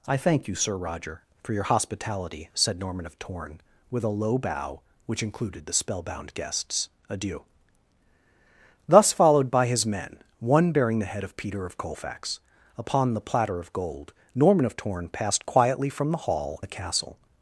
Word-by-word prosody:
"I 135 - +2
thank 145 -2 +2
you, 100 - -5
Sir 100 +3 +1
Roger, 85 -2 -8 0.2
for - - -5
your 100 -1 -2
hospitality," 90 -6 -2
said 105 -6 +3
Norman 90 -2 -7
of 85 -2 -15
Torn, 85 -3 -11 0.3
with 120 -1 -3
a 110 -2 -1
low 110 +4 0
bow 70 - -6 0.2
which 115 -1 -3
included 110 -2 -7
the - - -10
spellbound - - -2
guests. - - -2 0.2
"Adieu." - - -7 1.4
Thus 205 +5 +10
followed 145 -5 +6
by 125 -2 +4
his 120 -2 +3
men, 100 -5 -5 0.2
one 150 +9 +5
bearing 125 -7 +3
the 105 -4 -3
head 100 -2 -6
of 95 - -11
Peter 100 -3 -6
of - - -16
Colfax - - -7 0.4
upon 130 -3 +1
the 105 - -3
platter 105 -5 -1
of 85 0 -13
gold, 75 -6 -7 0.2
Norman 150 +3 +6
of 115 - -3
Torn 90 -5 -6
passed - - -1
quietly 130 +2 +3
from 145 +2 -2
the 165 -1 -3
hall 75 -4 -3
the - - -11
castle. - - -3
110 Hz, 170 wpm, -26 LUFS, 90-130 Hz, 1.4 s, Thus